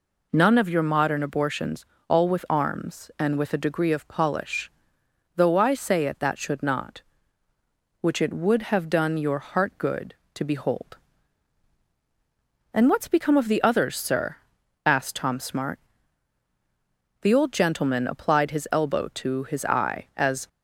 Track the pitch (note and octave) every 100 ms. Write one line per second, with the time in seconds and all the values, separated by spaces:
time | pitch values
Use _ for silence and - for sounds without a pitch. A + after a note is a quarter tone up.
0 | _ _ _ D#3 F3+ A#3+ F#3 E3+ D#3 D3+
1 | D3+ D3 C#3+ D3 D3 - D#3 D#3 - _
2 | _ E3 F3 F3+ - D3+ C#3+ - F3+ -
3 | - - D3 C#3+ D3 D3 D3+ D3 E3+ D3+
4 | _ - D#3 D3+ - - - _ _ _
5 | _ _ _ - F3 F3 A#3 C#4 - F3+
6 | C#3+ - C#3 - - C#3 C#3+ C3 - -
7 | _ _ _ _ _ _ _ _ _ _
8 | E3+ - D#3+ D#3+ F3 A#3 A3 G3+ D#3+ E3
9 | D#3 D#3+ D3 C#3+ - F#3 G3 _ C#3+ C#3
10 | - - _ - D3 C#3+ C#3 A#2+ - -
11 | _ _ _ _ _ _ _ _ _ _
12 | _ _ _ _ _ _ _ A3 B3+ A4
13 | - E4+ - C#4+ A3+ A3 - A#3 C3 -
14 | - C3 - - _ _ _ _ D3+ C3+
15 | - - C3+ B2+ - C#3+ C3+ - _ _
16 | _ _ _ _ _ _ _ _ _ _
17 | _ _ G3+ B3+ D4 - E3+ D#3+ C#3 B2+
18 | B2 - - D3+ D3 D3+ - D#3 D3+ -
19 | - - C3 C3 C3+ C#3+ - B2 D2+ -
20 | - - C#3 C3+ - _